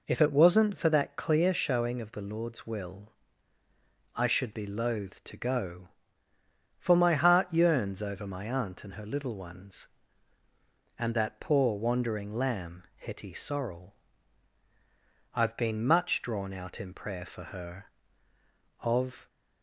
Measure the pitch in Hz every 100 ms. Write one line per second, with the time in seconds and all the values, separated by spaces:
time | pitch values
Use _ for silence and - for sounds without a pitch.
0 | - 131 147 143 175 190 214 175 160 151
1 | - - - 156 180 185 - 123 120 123
2 | 113 107 101 107 117 113 - 110 90 95
3 | 104 _ _ _ _ _ _ _ _ _
4 | _ - 156 - 117 110 101 101 120 113
5 | 98 - - 104 123 131 95 90 92 _
6 | _ _ _ _ _ _ _ _ - 175
7 | 175 147 170 175 190 165 170 147 98 95
8 | 101 101 101 95 107 131 101 92 104 87
9 | 107 139 139 101 87 87 98 - - _
10 | _ _ _ _ _ _ _ _ _ -
11 | 117 113 107 _ - 143 131 104 113 123
12 | 120 107 101 110 131 107 85 85 - _
13 | - 104 98 85 - 143 120 85 90 _
14 | _ _ _ _ _ _ _ _ _ _
15 | _ _ _ 117 113 - 113 107 120 170
16 | - - - 107 98 95 92 - 95 92
17 | 107 92 87 - 87 92 87 92 - _
18 | _ _ _ _ _ _ _ _ 117 123
19 | 127 - - _ _ _